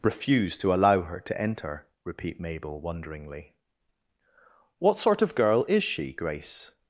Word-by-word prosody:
"Refused 115 -3 +1
to 95 -1 +2
allow 100 0 +5
her 90 +1 -11
to - - -6
enter," 80 -9 -6 0.2
repeat - - -9
Mabel 80 -3 -9
wonderingly. 80 -3 -11 1.2
"What 205 +4 +4
sort 215 0 +4
of 220 - +1
girl 110 +2 +3
is 205 +1 +3
she, 65 - -2
Grace?" - - -4
90 Hz, 140 wpm, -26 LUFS, 80-115 Hz, 1.2 s, allow